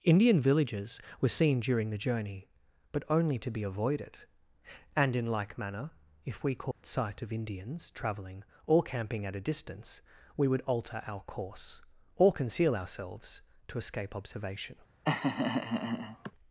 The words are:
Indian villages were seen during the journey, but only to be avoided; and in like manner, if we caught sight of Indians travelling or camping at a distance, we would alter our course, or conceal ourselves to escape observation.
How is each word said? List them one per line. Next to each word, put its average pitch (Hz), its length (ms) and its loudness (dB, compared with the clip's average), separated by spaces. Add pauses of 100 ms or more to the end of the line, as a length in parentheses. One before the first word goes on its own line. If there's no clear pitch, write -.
Indian 185 380 8
villages 127 580 2 (200)
were 127 160 4
seen 143 240 6
during 113 320 0
the 107 60 -4
journey, 104 500 -4 (440)
but 147 160 -2
only 156 300 4
to 120 140 -4
be 110 100 -4
avoided; 104 560 -2 (760)
and 139 180 4
in 120 120 0
like 107 340 -2
manner, 104 320 -6 (320)
if - 180 -8
we 139 140 0
caught - 320 -8
sight 107 340 -2
of 107 120 -6
Indians 110 580 -6
travelling 95 540 -6 (200)
or 165 160 6
camping 113 440 -4
at 95 100 -6
a 98 60 -6
distance, 107 600 -6 (360)
we 139 100 2
would 131 140 2
alter 117 440 -4
our 101 180 -8
course, - 580 -10 (340)
or 190 160 8
conceal 139 460 2
ourselves 95 640 -8 (260)
to - 100 -8
escape 110 380 -4
observation. 98 600 -8 (1700)